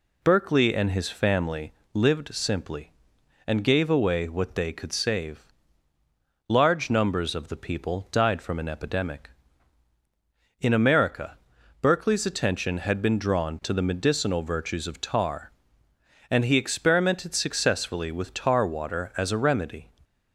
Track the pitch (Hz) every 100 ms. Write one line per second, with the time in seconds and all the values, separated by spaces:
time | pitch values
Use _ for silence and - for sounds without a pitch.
0 | _ _ 165 190 - 147 120 104 101 95
1 | - - 104 98 82 80 76 _ _ 104
2 | 123 156 147 - - 95 - 78 - _
3 | _ _ _ _ - 110 101 139 160 156
4 | 101 85 82 85 92 - 82 - 82 -
5 | - 104 78 73 _ _ _ _ _ _
6 | _ _ _ _ - 117 151 170 120 113
7 | 104 90 82 85 76 73 - 82 - 92
8 | - 113 113 92 - 82 80 76 73 92
9 | 92 71 - _ _ _ _ _ _ _
10 | _ _ _ _ _ _ 123 117 120 156
11 | 95 - 76 - _ _ _ _ 135 165
12 | - 214 196 - 110 90 - 90 101 101
13 | 110 110 98 92 80 80 - 95 90 90
14 | 139 147 104 87 80 82 - 87 80 80
15 | - 120 87 73 - _ _ _ _ _
16 | _ _ _ 123 120 135 127 - 160 170
17 | 185 180 175 - 151 - 131 95 - 87
18 | 82 82 92 - 131 127 98 78 78 85
19 | 87 - 95 107 143 127 80 78 - _
20 | _ _ _